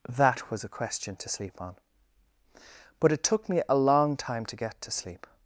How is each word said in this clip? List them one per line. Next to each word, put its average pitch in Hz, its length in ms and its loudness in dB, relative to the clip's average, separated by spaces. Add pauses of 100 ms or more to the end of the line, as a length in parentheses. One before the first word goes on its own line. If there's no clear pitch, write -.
That 127 420 2
was 110 140 -6
a 101 60 -10
question - 480 -6
to - 120 -12
sleep - 320 -8
on. 90 140 -12 (1200)
But 156 120 6
it 151 120 0
took - 260 0
me 175 180 2
a 139 80 4
long 143 420 4
time 117 300 -6
to - 80 -10
get 110 260 -8
to - 100 -12
sleep. - 360 -10 (180)